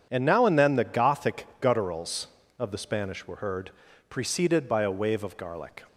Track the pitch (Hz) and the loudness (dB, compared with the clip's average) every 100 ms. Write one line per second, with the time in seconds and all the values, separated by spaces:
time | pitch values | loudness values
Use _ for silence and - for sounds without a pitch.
0 | _ 127 135 208 233 151 143 131 107 120 | _ 0 2 4 6 6 6 4 0 2
1 | 123 143 117 - - - 131 113 95 82 | 2 4 -2 -4 -18 -2 2 2 0 -6
2 | 85 - - _ _ - 113 98 - 107 | -6 -8 -10 _ _ -8 -6 -6 -6 -4
3 | 98 95 - 87 104 92 95 - - - | -4 -8 -12 -8 -6 -6 -8 -18 -20 -20
4 | _ - 113 - 170 165 127 110 104 95 | _ -8 -4 0 2 2 2 0 0 0
5 | 107 110 98 - 87 85 69 - - | -2 -2 -4 -10 -12 -10 -12 -16 -20